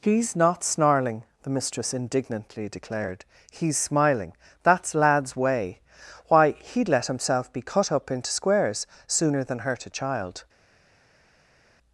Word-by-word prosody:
"He's 225 +1 +2
not 170 +1 +3
snarling," 135 -8 +2 0.2
the 135 - -7
Mistress 130 -2 -3
indignantly 120 -4 -5
declared, 95 0 -8 0.3
"he's 155 -5 -2
smiling. 145 - +2 0.3
That's 175 -1 +4
Lad's 145 -4 +3
way. 130 -8 -1 0.5
Why, 155 -2 +7
he'd 245 0 -4
let 125 - +3
himself 125 -1 -2
be 130 - -7
cut 200 - 0
up 140 -3 -1
into 130 -1 -4
squares 200 0 +1 0.2
sooner 145 -5 +1
than 130 -2 -6
hurt 130 0 -5
a - - -17
child." 130 -10 -6
135 Hz, 130 wpm, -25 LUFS, 120-155 Hz, 0.5 s, Why